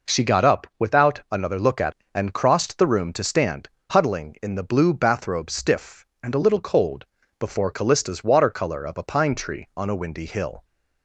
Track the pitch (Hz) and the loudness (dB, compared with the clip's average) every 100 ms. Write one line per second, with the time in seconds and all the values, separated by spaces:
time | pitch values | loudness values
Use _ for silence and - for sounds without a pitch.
0 | - - 117 101 127 101 - _ 110 143 | -2 -2 2 4 4 2 -4 _ 2 4
1 | 147 - _ 104 92 95 120 120 80 - | 4 2 _ -4 -4 0 0 0 -4 -4
2 | _ 98 101 - 127 170 - - 175 107 | _ -4 -4 0 2 2 0 0 2 2
3 | 87 87 101 - 110 71 - _ _ 190 | -2 -6 -2 0 0 -4 -14 _ _ 4
4 | 143 90 76 - 104 95 90 123 175 143 | 4 0 -6 -10 -6 -6 0 2 2 4
5 | 113 117 - 87 80 - - 123 - - | 2 2 -2 -4 -4 -6 0 0 -2 -20
6 | _ _ 120 139 202 208 - 160 87 67 | _ _ -6 0 0 0 0 0 0 -6
7 | - _ _ _ - - 95 - 110 143 | -16 _ _ _ -6 -2 -2 -2 0 0
8 | - 87 110 143 135 - 87 76 71 - | -2 -6 2 2 2 -2 -6 -6 -8 -10
9 | - 143 156 127 - 76 - - 101 101 | -6 -2 -2 -2 -6 -10 -12 -8 -6 -6
10 | 85 80 82 107 80 50 _ _ _ _ | -6 -10 -8 -6 -6 -10 _ _ _ _